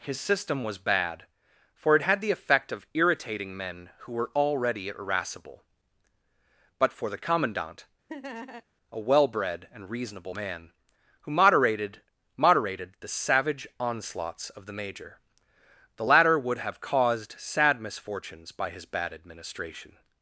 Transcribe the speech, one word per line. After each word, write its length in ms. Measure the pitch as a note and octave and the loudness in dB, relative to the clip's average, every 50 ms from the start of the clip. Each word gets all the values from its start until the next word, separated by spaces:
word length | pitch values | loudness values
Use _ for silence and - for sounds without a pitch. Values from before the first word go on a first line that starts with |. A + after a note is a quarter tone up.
His 180 | - - C3+ - | -6 -6 -6 -6
system 460 | - - G3+ F#3 - - D3 C#3 | 0 0 0 0 0 -4 -4 -2
was 160 | A#2+ A2 G2+ F#2 | -2 -4 -6 -4
bad, 460 | _ A2 G2+ F#2+ F2+ E2+ E2 D#2+ - _ _ _ _ _ _ _ _ _ _ | _ 2 2 2 2 -2 -4 -10 -16 _ _ _ _ _ _ _ _ _ _
for 220 | _ - D#3 D3+ | _ 4 4 4
it 60 | D3 | 6
had 180 | D3+ F#3 G3 G3+ | 6 2 0 2
the 100 | G3+ G#3+ | 2 -2
effect 400 | F3+ - - - C#3+ C3 - - | -2 -2 2 2 2 2 4 -4
of 160 | B2 G#2 - _ _ | -10 -10 -10 _ _
irritating 640 | D#3 E3+ F3+ E3 - - B2 G#2+ G2+ G2 F#2+ F#2+ | 2 2 2 2 0 -2 -8 -6 -6 -6 -8 -8
men 320 | F#2+ F#2+ F#2 F2 F2 F2 F2 _ _ | -8 -8 -8 -8 -10 -16 -18 _ _
who 140 | - - | -12 -6
were 180 | A#2 A#2 A#2 - | -4 -4 -4 -2
already 540 | _ D3 C#3+ D3 D3 C3+ B2 A#2+ A2+ G#2 F#2 | _ 0 0 2 0 0 0 0 -2 -2 -6
irascible. 800 | G2 G2 - G2+ F#2+ F#2+ F#2 F2 - - - _ D2 C2 - _ _ _ _ _ _ _ _ _ _ _ _ _ _ _ _ _ _ _ _ _ _ _ _ | -6 -8 -8 -4 -2 -2 -2 -2 -4 -12 -12 _ -18 -20 -20 _ _ _ _ _ _ _ _ _ _ _ _ _ _ _ _ _ _ _ _ _ _ _ _
But 140 | C3 B2+ | 0 0
for 180 | - - A#2+ G#2+ | 0 -4 -6 -6
the 80 | G2+ G2+ | -6 -6
Commandant, 680 | - - - E3+ D3 A#2 G2+ F#2 D#2+ D#2+ E2 - - _ _ _ _ _ D#4+ C#4+ C4 C#4 A#3+ A3+ C4+ C4+ A3+ A#3 _ _ _ _ _ _ | -2 -2 0 0 0 -2 -2 -6 -8 -8 -12 -20 -20 _ _ _ _ _ -14 -12 -12 -12 -12 -12 -14 -14 -16 -20 _ _ _ _ _ _
a 80 | - A2+ | -10 -6
well 260 | G#2 A#2 C3+ D3+ D3 | 2 4 6 6 6
bred 420 | B2+ A2 G#2+ G2 F2+ F2 E2+ F#2 - | 4 2 -2 -2 -2 -4 -6 -10 -16
and 180 | - A#2 G2 F#2 | -16 -16 -10 -8
reasonable 460 | A2+ A#2+ B2 G#2 G#2 F#2+ F2 F#2 | -6 -6 -6 -8 -8 -12 -12 -10
man, 400 | F#2 G#2 G#2 G2 F2 E2+ E2+ E2 _ _ _ _ _ _ _ _ _ _ | -8 -6 -6 -6 -8 -10 -12 -18 _ _ _ _ _ _ _ _ _ _
who 100 | _ - | _ -4
moderated 680 | D3+ E3 F#3+ G3+ F#3+ D3 C3 A2+ A2 G#2 G#2 G#2 G2+ - _ _ _ _ _ _ _ | 2 6 6 6 8 8 6 4 4 0 -4 -8 -8 -16 _ _ _ _ _ _ _
moderated 580 | - C#3+ E3+ F3+ D3 A2+ G2 F#2+ F#2 F#2 F2+ _ _ | 4 6 6 6 6 4 -2 -4 -6 -10 -12 _ _
the 80 | - | -10
savage 600 | - - - - - C3+ C3 C3+ D3+ D3 C3+ - - _ _ | -8 -6 -4 0 2 2 2 2 0 -4 -4 -8 -18 _ _
onslaughts 720 | B2 A#2+ A#2 A2+ G2+ - - F2+ E2+ E2 E2 - - - | -4 -2 -2 -4 -6 -8 -6 -4 -6 -6 -6 -10 -14 -14
of 160 | - G#2+ F#2+ | -14 -14 -12
the 60 | G2+ | -10
Major, 480 | G2+ G#2 G#2 G2 F#2+ - D#2+ E2 - _ _ _ _ _ _ _ _ _ _ _ _ _ _ _ _ | -8 -8 -8 -8 -8 -12 -14 -16 -18 _ _ _ _ _ _ _ _ _ _ _ _ _ _ _ _
the 100 | - | -4
latter 360 | A2+ A#2+ C#3+ D#3+ E3 E3 E3 D3+ | 4 6 8 8 8 6 4 4
would 180 | B2 B2 B2 | 2 -2 -4
have 240 | A#2+ - G#2+ G2+ - | -2 -4 -8 -8 -8
caused 540 | - - - C3+ B2 A#2+ A#2 A2+ G#2+ - - | -6 0 2 4 4 4 2 0 -4 -12 -16
sad 420 | - - - - D#3 D3+ D3 C#3 A#2+ | -14 -10 -4 2 4 4 4 4 2
misfortunes 720 | A2 G#2+ - - - G#2+ G2+ F#2+ - - E2+ D#2+ E2 - | -4 -10 -10 -10 -8 -8 -8 -8 -8 -10 -16 -16 -18 -18
by 200 | - - G2 F2+ | -6 -6 -6 -6
his 160 | E2+ F2+ E2 | -6 -10 -12
bad 260 | _ - F2 E2+ E2+ | _ -4 -4 -4 -4
administration. 840 | E2+ D#2+ E2 E2+ E2 E2+ E2 - - - F2 D#2+ D#2 - - D2+ - _ _ _ _ _ | -6 -12 _ -18 -18 -14 -14 -12 -8 -8 -8 -8 -8 -14 -16 -18 -20 _ _ _ _ _